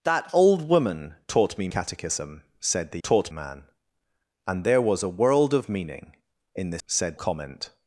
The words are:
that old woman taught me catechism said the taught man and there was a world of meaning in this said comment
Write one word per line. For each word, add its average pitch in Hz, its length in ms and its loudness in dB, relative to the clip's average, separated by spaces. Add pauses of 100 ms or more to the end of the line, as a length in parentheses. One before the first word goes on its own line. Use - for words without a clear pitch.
that 165 300 -2
old 180 340 6
woman 92 460 2 (140)
taught - 320 2
me 95 100 -2
catechism 82 800 -6 (160)
said 85 320 -4
the 85 100 -8
taught 98 320 2
man 71 360 -12 (760)
and 92 200 -4
there 123 160 4
was 104 220 0
a 92 120 -4
world 135 380 2
of 131 160 -2
meaning 87 480 -8 (360)
in 90 180 -4
this 82 160 -8
said 85 320 -4
comment 76 560 -8 (160)